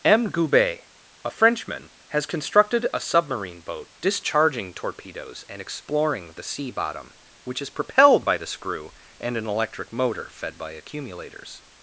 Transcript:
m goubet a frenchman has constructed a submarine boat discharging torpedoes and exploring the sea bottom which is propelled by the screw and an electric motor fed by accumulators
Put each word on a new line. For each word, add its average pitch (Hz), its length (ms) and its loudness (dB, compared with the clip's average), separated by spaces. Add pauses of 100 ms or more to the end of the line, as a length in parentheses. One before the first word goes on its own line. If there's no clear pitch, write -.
m 208 280 6
goubet 131 480 4 (440)
a 120 60 -2
frenchman 214 600 0 (160)
has 147 180 0
constructed 208 680 2
a 123 80 -2
submarine 110 600 -2
boat 80 300 -8 (100)
discharging 151 720 0
torpedoes 80 720 -8
and 98 140 -12
exploring 131 720 -2
the 87 80 -12
sea 135 300 -8
bottom 78 420 -6 (300)
which 127 180 -6
is 139 80 -8
propelled 254 560 6
by 92 140 2
the 82 100 -8
screw 80 460 -6 (260)
and 123 160 -4
an 110 100 -2
electric 110 460 -4
motor 117 380 -2
fed - 280 -10
by 80 140 -8
accumulators 87 920 -12 (200)